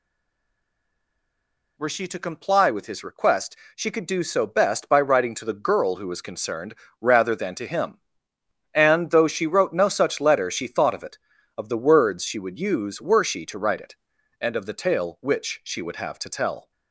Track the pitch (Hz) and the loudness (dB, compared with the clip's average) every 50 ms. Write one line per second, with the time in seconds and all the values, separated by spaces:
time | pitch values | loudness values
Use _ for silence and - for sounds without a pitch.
0 | _ _ _ _ _ _ _ _ _ _ _ _ _ _ _ _ _ _ _ _ | _ _ _ _ _ _ _ _ _ _ _ _ _ _ _ _ _ _ _ _
1 | _ _ _ _ _ _ _ _ _ _ _ _ _ _ _ _ 147 151 - - | _ _ _ _ _ _ _ _ _ _ _ _ _ _ _ _ -6 -6 -6 -6
2 | 190 175 - 180 - 175 160 _ - - 196 196 190 156 113 98 - - 101 - | -8 -8 -8 -8 -8 -8 -10 _ -2 2 4 6 6 4 2 0 -6 -8 -10 -10
3 | - 92 _ - - 208 113 95 - - - _ - - _ - - 220 - 233 | -10 -14 _ 2 2 4 4 2 -2 -10 -14 _ -20 -20 _ -8 -8 -6 -6 -6
4 | 175 - 190 185 160 - - 135 113 104 _ 220 202 101 107 - - _ 147 143 | -6 -4 -4 -2 -2 -2 0 -2 -2 0 _ 2 2 2 0 -4 0 _ 2 2
5 | 143 135 131 131 123 120 110 - 117 110 104 101 104 - 208 208 131 95 92 90 | 4 4 4 2 2 0 -6 -6 -6 -6 -6 -4 -2 0 0 2 2 0 -2 -4
6 | 101 90 87 - - - 90 - - - 87 80 87 107 117 _ - _ _ _ | -6 -8 -8 -8 -10 -12 -10 -8 -6 -6 -6 -6 -8 -12 -14 _ -20 _ _ _
7 | 107 120 123 117 113 117 113 95 107 92 92 - - - 160 165 110 - - _ | 4 6 6 6 6 4 0 -2 -4 -6 -6 -8 -8 -6 -4 -4 -4 -4 -8 _
8 | _ _ _ _ _ _ _ _ _ _ _ _ _ _ _ 156 151 156 156 170 | _ _ _ _ _ _ _ _ _ _ _ _ _ _ _ 4 4 4 4 2
9 | 175 143 165 160 160 151 - - 170 156 160 196 190 - 160 175 196 196 - - | 2 4 4 4 4 4 0 -4 -4 0 2 2 2 2 2 0 0 0 2 0
10 | 180 151 - - 143 151 151 113 92 90 - - - 113 _ - 151 123 98 82 | 0 0 0 0 4 4 4 4 2 -4 -4 -6 -8 -4 _ 2 2 2 2 -2
11 | - - - _ _ _ _ _ _ _ _ - 107 107 120 110 120 147 160 151 | -12 -14 -16 _ _ _ _ _ _ _ _ -12 -6 -4 -4 0 4 6 6 6
12 | 123 107 92 87 - - - 110 92 95 90 117 180 208 185 123 101 101 98 - | 6 4 0 -4 -8 -8 -8 -6 -8 -8 -8 -6 -4 -2 -2 -2 -2 -6 -8 -10
13 | 113 156 220 220 175 - - - 82 - - 101 98 107 95 - - _ - _ | -2 2 2 2 2 0 -6 -8 -10 -10 -8 -4 -2 -2 -2 -4 -8 _ -20 _
14 | _ _ _ _ _ _ _ _ 117 120 113 113 95 101 104 - - 185 165 107 | _ _ _ _ _ _ _ _ -6 -4 -4 -4 -6 -6 -12 -4 -2 -2 0 0
15 | 87 85 82 _ - 131 131 90 - - - - _ - - - 87 82 82 - | -2 -4 -8 _ -4 -2 -2 -2 -4 -10 -12 -10 _ -12 -10 -8 -8 -10 -8 -8
16 | - 78 76 _ - - - - 131 98 73 55 _ _ _ _ _ _ | -10 -10 -10 _ -12 -12 -6 -6 -4 -4 -6 -8 _ _ _ _ _ _